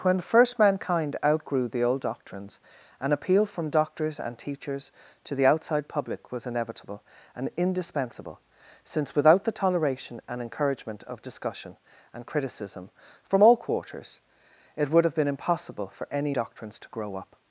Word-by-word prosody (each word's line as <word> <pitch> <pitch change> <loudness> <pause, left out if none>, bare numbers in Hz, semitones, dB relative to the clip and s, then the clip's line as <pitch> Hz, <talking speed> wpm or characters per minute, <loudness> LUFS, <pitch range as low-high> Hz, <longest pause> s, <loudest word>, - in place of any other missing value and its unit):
When 185 0 +4
first 240 +6 +5
mankind 185 -8 +3
outgrew 145 -4 +2
the 120 +1 -2
old 125 +3 +2
doctrines, 100 -4 -8 0.4
an 135 +2 -2
appeal 185 +8 +4
from 170 -7 -5
doctors 155 0 0
and 120 - -6
teachers 140 +1 -7 0.3
to 140 - -6
the 135 0 +3
outside 150 +1 +3
public 145 - -6
was 125 -1 -6
inevitable 115 -4 -6 0.3
and 125 - -4
indispensable, 175 -8 -3 0.4
since 145 -3 -3
without 155 +6 +7
the 225 - 0
toleration 155 - -1
and 125 0 -6
encouragement 120 -3 -3
of - - -11
discussion - - -7 0.4
and 120 0 -12
criticism 105 - -5 0.3
from 195 +1 +4
all 235 +3 +11
quarters, 235 - -6 0.5
it 150 -2 0
would 170 +2 +6
have 165 - 0
been 155 -2 +2
impossible 140 - -2
for - - -11
any 145 0 -1
doctrines 115 -4 -5
to - - -16
grow 105 -3 -7
up. 95 - -12
145 Hz, 155 wpm, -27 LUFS, 120-170 Hz, 0.5 s, all